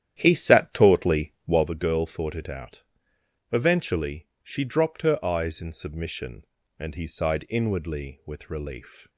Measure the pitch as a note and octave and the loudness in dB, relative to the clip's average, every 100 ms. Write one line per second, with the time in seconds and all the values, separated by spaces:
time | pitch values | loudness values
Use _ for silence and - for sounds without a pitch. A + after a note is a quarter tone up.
0 | _ - E3 F3 - A#2 - - G#2 F2+ | _ 0 2 4 6 6 4 6 8 8
1 | F2+ D#2 D2+ _ - E2 D#2 E2 E2+ D#2+ | 4 0 -2 _ 0 2 2 -2 -2 -2
2 | D#2+ - D#2 D#2+ D2 C2+ B1 - _ _ | -4 -6 -6 -6 -10 -12 -14 -20 _ _
3 | _ _ _ _ _ A#2+ D3 F3 - E2+ | _ _ _ _ _ 0 2 0 -2 -4
4 | D2 D#2+ _ _ - - C3 D#3 D#3+ - | -4 -8 _ _ -12 -8 -2 0 0 0
5 | D#3+ D3 F2 E2+ E2 - E2+ - D#2 D#2 | -2 0 0 -2 -2 -6 -10 -8 -8 -6
6 | E2 - B1+ G#1+ - _ _ _ D#2 D#2+ | -6 -8 -10 -12 -20 _ _ _ -10 -6
7 | D#2+ - D#2+ D#2 - A#2 A2+ F#2+ D#2+ D2+ | -8 -2 -2 -2 -2 -2 0 -2 -4 -8
8 | C#2 C2 - D2+ - D#2 D2 B1+ - - | -8 -14 -14 -14 -8 -8 -8 -12 -16 -20
9 | - | -20